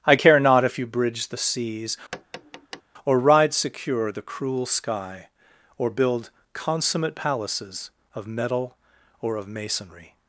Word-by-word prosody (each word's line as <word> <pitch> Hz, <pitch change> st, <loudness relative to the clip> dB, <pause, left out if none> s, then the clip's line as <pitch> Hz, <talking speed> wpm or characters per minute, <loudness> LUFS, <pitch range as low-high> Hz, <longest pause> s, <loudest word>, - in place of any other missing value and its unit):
I 145 Hz, -, +9 dB
care 150 Hz, +2 st, +9 dB
not 130 Hz, -2 st, +6 dB
if 130 Hz, -, -1 dB
you 125 Hz, -, -4 dB
bridge 120 Hz, 0 st, -2 dB
the 120 Hz, -, -11 dB
seas, 110 Hz, -3 st, -2 dB, 1.1 s
Or 130 Hz, -2 st, +4 dB
ride 150 Hz, +2 st, +6 dB
secure 115 Hz, -10 st, -2 dB
the -, -, -10 dB
cruel 130 Hz, -2 st, -5 dB
sky, 95 Hz, -6 st, -4 dB, 0.5 s
Or 120 Hz, -, -1 dB
build 125 Hz, -2 st, -1 dB, 0.2 s
consummate 160 Hz, 0 st, -1 dB
palaces 105 Hz, -8 st, -4 dB, 0.2 s
Of 110 Hz, -1 st, -10 dB
metal 125 Hz, +2 st, -4 dB, 0.4 s
or 115 Hz, -1 st, -3 dB
of 100 Hz, -1 st, -9 dB
masonry. 105 Hz, -6 st, -7 dB
120 Hz, 135 wpm, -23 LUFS, 110-135 Hz, 1.1 s, I